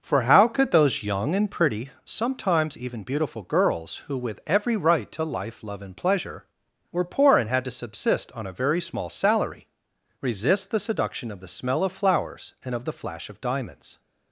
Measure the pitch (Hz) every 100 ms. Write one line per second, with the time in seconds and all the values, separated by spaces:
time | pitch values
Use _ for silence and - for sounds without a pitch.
0 | - 139 120 156 226 233 269 165 147 -
1 | 104 98 117 190 208 - 160 110 131 -
2 | - - 247 262 - 165 156 - 123 117
3 | 101 143 156 110 95 156 196 90 80 -
4 | - 135 120 104 - 190 240 220 156 160
5 | 101 - 160 104 104 - 107 101 98 92
6 | 180 196 - 80 _ _ _ _ _ 170
7 | 180 - 285 185 110 127 127 - 117 -
8 | 240 165 - 123 101 92 131 170 - 110
9 | 87 - 202 220 104 76 _ _ _ _
10 | _ _ 135 101 117 196 - 214 - 185
11 | 110 - 117 98 92 - 127 139 185 -
12 | 196 160 80 71 - _ 127 120 139 -
13 | 104 82 - 101 127 139 107 69 - -
14 | _ _ _